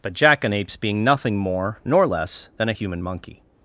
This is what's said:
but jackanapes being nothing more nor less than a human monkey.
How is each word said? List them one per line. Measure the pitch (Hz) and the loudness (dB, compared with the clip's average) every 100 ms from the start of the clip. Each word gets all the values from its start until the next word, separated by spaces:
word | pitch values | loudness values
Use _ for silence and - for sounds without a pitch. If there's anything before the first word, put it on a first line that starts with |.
but | 98 | -8
jackanapes | 90 151 143 120 101 98 - | 4 4 6 2 -2 -4 -4
being | 110 104 | -2 0
nothing | 113 139 123 101 | 2 2 0 -2
more | 95 92 95 107 | -2 -2 -4 -6
nor | 117 170 170 | 0 2 2
less | 85 80 - - - | 0 -4 -8 -12 -4
than | 113 | -4
a | |
human | 107 101 87 | -2 -6 -6
monkey. | 90 90 - - _ _ | -6 -8 -12 -20 _ _